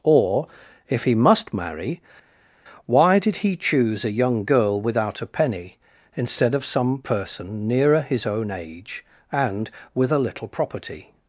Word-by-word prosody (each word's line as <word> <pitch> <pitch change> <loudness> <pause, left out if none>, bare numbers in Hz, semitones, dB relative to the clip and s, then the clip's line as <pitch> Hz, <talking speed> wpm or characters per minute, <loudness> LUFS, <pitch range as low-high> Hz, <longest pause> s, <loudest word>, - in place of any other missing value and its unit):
Or, - - +4 0.4
if - - -1
he 125 - +3
must 215 - +5
marry, 85 -5 -5 0.8
why 185 +4 +6
did 210 +1 -1
he 195 -4 -1
choose 120 -9 +1
a 110 - -1
young 120 -1 0
girl 105 -5 +3
without 110 -2 -2
a - - -6
penny 95 - -3 0.4
instead 120 +1 0
of 140 -1 -1
some 130 +2 0
person 105 -3 -5
nearer 145 +6 +4
his 135 -5 -3
own 105 0 -2
age 85 +2 -10 0.3
and 110 -7 -1 0.2
with 130 +4 +1
a 150 - +4
little 125 -4 -4
property?" - - -7
120 Hz, 150 wpm, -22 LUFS, 105-140 Hz, 0.8 s, why